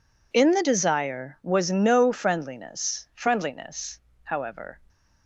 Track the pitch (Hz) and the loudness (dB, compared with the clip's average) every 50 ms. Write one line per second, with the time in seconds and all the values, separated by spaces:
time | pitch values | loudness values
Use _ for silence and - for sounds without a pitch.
0 | _ _ _ _ _ _ - 233 269 311 359 392 349 294 240 190 190 170 151 147 | _ _ _ _ _ _ 2 4 6 6 4 4 2 2 2 2 2 2 2 2
1 | 143 139 131 127 127 143 - _ - 175 185 196 180 170 185 190 202 220 240 247 | 0 -4 -6 -8 -10 -12 -14 _ -4 0 0 0 2 0 0 2 4 4 6 6
2 | 247 254 233 - - 196 175 165 143 135 127 117 90 58 - - - - - - | 4 4 2 0 0 0 0 0 -4 -10 -12 -12 -14 -14 -10 -8 -8 -6 -8 -8
3 | - _ _ - - - 240 214 160 147 123 - - - - - - - - _ | -12 _ _ -2 0 0 0 0 -2 -4 -6 -8 -16 -14 -14 -12 -12 -12 -14 _
4 | _ _ _ _ _ - 165 147 131 113 113 - - - - - - _ _ _ | _ _ _ _ _ -6 -6 -4 -4 -8 -10 -12 -14 -14 -16 -18 -20 _ _ _
5 | _ _ _ _ _ | _ _ _ _ _